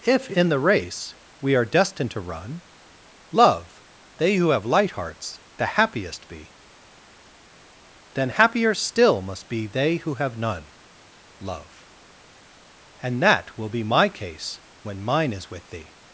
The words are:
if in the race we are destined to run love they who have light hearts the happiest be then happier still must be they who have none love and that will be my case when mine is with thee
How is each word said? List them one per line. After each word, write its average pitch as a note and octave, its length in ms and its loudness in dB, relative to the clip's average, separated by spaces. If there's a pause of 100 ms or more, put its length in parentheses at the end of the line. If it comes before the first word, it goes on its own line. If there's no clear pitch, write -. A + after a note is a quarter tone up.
if B3+ 300 0
in F3 140 4
the C#3+ 100 2
race C#3+ 560 0 (240)
we C3+ 160 2
are A#2+ 220 2
destined E3 340 0
to G#2+ 100 -8
run F2 420 -10 (680)
love D#3+ 520 4 (340)
they F#3 180 2
who F3 140 4
have A2+ 200 2
light F3+ 220 4
hearts - 480 -10 (180)
the - 200 -2
happiest A#2 500 -2
be D#2 280 -18 (1600)
then C3 140 0
happier A3+ 460 2
still F#3+ 480 2
must F#2+ 260 -10
be A2+ 200 -4
they C#3+ 300 0
who D#3+ 180 -6
have A#2+ 240 -4
none F#2+ 340 -4 (680)
love F2+ 480 -12 (1120)
and B2 240 -4
that E3+ 360 0
will A2 100 -6
be A2+ 140 -4
my C3+ 260 2
case - 500 -12 (220)
when G2 220 -10
mine C3 300 0
is F#2 180 -12
with F2+ 180 -14
thee - 260 -16 (180)